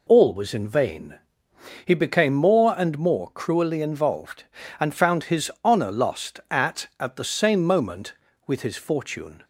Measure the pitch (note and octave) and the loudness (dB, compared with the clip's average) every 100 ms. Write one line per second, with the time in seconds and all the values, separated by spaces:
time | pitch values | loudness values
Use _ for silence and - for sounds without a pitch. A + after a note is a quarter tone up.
0 | - A#3 C#3+ F#2 G2+ A#2 G#2 D3 A#2+ D#2+ | 8 6 6 2 -6 -6 -2 0 0 -4
1 | D2+ - _ _ _ _ - - - E3+ | -16 -20 _ _ _ _ -20 -14 -2 0
2 | D#3 F3 D3 C#3 E3+ A3 A3+ F3+ F3 C#3+ | 2 2 2 4 4 4 4 2 -4 -2
3 | F3 A#2+ F2 - - E3+ E3+ D#3+ D3+ D3 | -2 -2 -4 -8 -2 0 0 -2 -4 0
4 | D3 D#2 D#2+ - - - - - D3+ - | -2 -2 -10 -20 -20 -20 -18 -4 -4 2
5 | F3 E3+ - E3 - - A3 A3+ G#2+ G#2+ | 2 2 -2 -4 -4 -2 2 2 2 0
6 | A2+ - - - _ C#3 D3 - - _ | -2 -2 -14 -16 _ -2 -2 -4 -14 _
7 | B2+ - C3 - G#3+ G3+ E3+ F#3 G2+ F2 | -8 -6 -8 0 2 2 2 0 0 -8
8 | G2+ - _ _ - C3+ A#2+ - - D3+ | -14 -18 _ _ -6 -4 -4 -8 -4 -4
9 | - - D#2+ D#2 | -4 -12 -14 -18